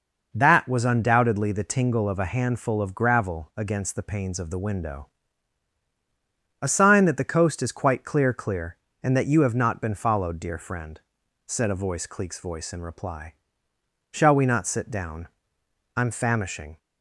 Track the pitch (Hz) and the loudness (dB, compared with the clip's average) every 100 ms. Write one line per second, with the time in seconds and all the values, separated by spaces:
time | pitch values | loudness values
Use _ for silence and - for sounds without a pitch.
0 | _ _ _ 107 143 170 - 123 123 120 | _ _ _ 2 6 6 4 0 2 2
1 | 110 117 117 104 104 101 101 131 123 117 | 4 4 4 2 -2 -4 -4 -2 0 0
2 | 101 95 92 123 123 120 - 107 101 95 | 0 -2 -2 -2 -2 -2 -2 -2 -2 0
3 | 117 120 95 82 78 - 104 101 95 - | 2 2 0 -8 -10 -8 -4 -4 -4 -8
4 | - 107 95 90 82 90 101 98 78 69 | -6 -6 -6 -6 -6 -4 -4 -4 -6 -10
5 | 71 _ _ _ _ _ _ _ _ _ | -16 _ _ _ _ _ _ _ _ _
6 | _ _ _ _ _ _ 139 - 202 208 | _ _ _ _ _ _ -4 4 6 8
7 | 185 139 - 165 170 - 123 - 139 127 | 6 2 0 2 2 2 -6 0 0 0
8 | - 151 131 120 - 92 85 - _ _ | -2 0 0 0 -4 -4 -6 -12 _ _
9 | - 131 127 156 135 120 117 - 113 101 | 0 0 4 4 4 2 0 0 -4 -2
10 | 117 107 87 82 90 82 - 90 78 78 | 0 2 0 -4 -6 -8 -8 -10 -10 -16
11 | _ _ _ _ - - 110 92 98 85 | _ _ _ _ -10 -2 -2 0 -2 -4
12 | - - 90 - 90 82 - 87 85 - | -8 -8 -8 -8 -8 -8 -8 -10 -10 -8
13 | 95 80 78 _ _ _ _ _ _ _ | -10 -10 -14 _ _ _ _ _ _ _
14 | _ - 156 143 131 120 - 113 - 101 | _ 2 4 6 4 2 -2 -6 -4 -6
15 | 85 80 82 _ _ _ _ _ _ - | -6 -10 -14 _ _ _ _ _ _ -4
16 | 120 - 120 117 95 - 76 80 _ _ | -4 0 0 0 -2 -8 -14 -18 _ _